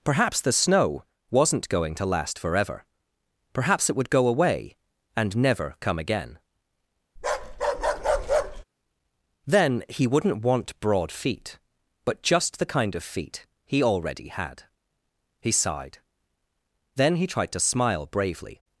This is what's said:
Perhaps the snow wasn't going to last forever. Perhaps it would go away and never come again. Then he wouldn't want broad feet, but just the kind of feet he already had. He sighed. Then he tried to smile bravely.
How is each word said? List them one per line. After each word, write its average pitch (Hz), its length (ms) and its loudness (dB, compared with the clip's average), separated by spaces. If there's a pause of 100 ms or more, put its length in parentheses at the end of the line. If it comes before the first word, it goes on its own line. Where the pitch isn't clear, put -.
Perhaps 165 380 2
the 131 100 2
snow 120 520 2 (260)
wasn't 135 400 2
going 80 260 0
to 101 100 -4
last 87 340 -2
forever. 87 460 -2 (680)
Perhaps 160 360 0
it 131 60 0
would 127 140 -2
go 127 180 4
away 117 480 0 (400)
and 104 200 0
never 110 440 0
come 87 200 -2
again. 80 400 -6 (3000)
Then 143 420 2
he - 180 0
wouldn't 131 360 2
want 123 380 0
broad 98 320 2
feet, - 460 -6 (460)
but - 180 -4
just - 360 0
the 170 80 -2
kind 107 280 0
of 85 100 -8
feet - 420 -10 (180)
he 139 180 0
already 87 460 -2
had. 76 360 -10 (760)
He 117 100 -2
sighed. 71 480 -2 (960)
Then 151 200 4
he 175 100 2
tried 98 260 -2
to 90 80 -4
smile 107 460 0
bravely. - 560 -4 (180)